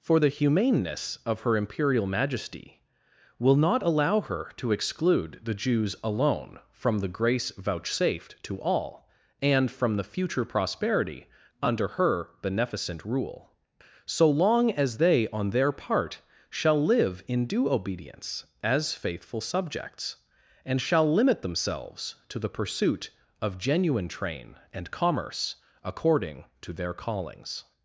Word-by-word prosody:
For 165 -1 +5
the 150 -2 +5
humaneness 150 - +2
of 110 -2 -2
her 115 -1 +3
Imperial 110 +2 +1
Majesty 120 +5 -3 0.5
will 135 +3 +6
not 170 - +4
allow 170 +5 +3
her - - -6
to 120 -4 -3
exclude 105 - +1
the 115 -1 -2
Jews 110 -1 0
alone 110 -1 -1
from 115 -4 0
the 100 -1 -2
grace 115 +6 +1
vouchsafed 95 -3 -2
to - - -7
all - - -2 0.3
and 135 -2 +4
from 115 -3 0
the 100 -2 -2
future 150 - -2
prosperity 120 - -1 0.3
under - - +1
her - - +2
beneficent 95 -5 -2
rule, 125 +5 -5 0.5
so 165 -1 +5
long 220 +10 +5
as 140 - -1
they 160 -10 +5
on 105 -2 -2
their 135 +6 +3
part - - -2 0.3
shall 155 -2 +3
live 120 - +3
in 125 -1 0
due 130 +3 +1
obedience 95 -9 -4 0.2
as 155 +4 +2
faithful 105 +6 -6
subjects, 175 +4 -4 0.5
and 130 0 0
shall 155 +2 +4
limit 240 - +4
themselves 90 -3 -4
to - - -6
the - - -3
pursuit - - -1 0.3
of 105 -3 -3
genuine 135 - +1
train 80 - -7 0.2
and - - -8
commerce - - -1 0.3
according 145 - 0 0.2
to 85 - -10
their 90 +1 -4
callings. - - -7
125 Hz, 135 wpm, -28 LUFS, 105-155 Hz, 0.5 s, will